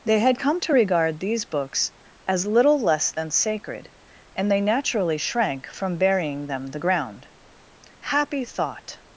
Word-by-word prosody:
They 220 -1 +4
had 255 +2 +3
come 295 +6 0
to 310 - +1
regard 170 - +3
these 215 +3 -2
books 140 -3 -1 0.4
as 185 0 +1
little 250 +7 +5
less 160 -9 +2
than 160 -1 -6
sacred, 215 +5 -1 0.5
and 200 +1 0
they 200 0 +3
naturally 210 - +1
shrank 150 - -1
from 185 -3 -5
burying 160 -7 0
them 135 -1 -5
the 150 +3 -8
ground. 160 - -2 0.7
Happy 285 -2 -1
thought! - - -6
190 Hz, 150 wpm, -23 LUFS, 155-230 Hz, 0.7 s, little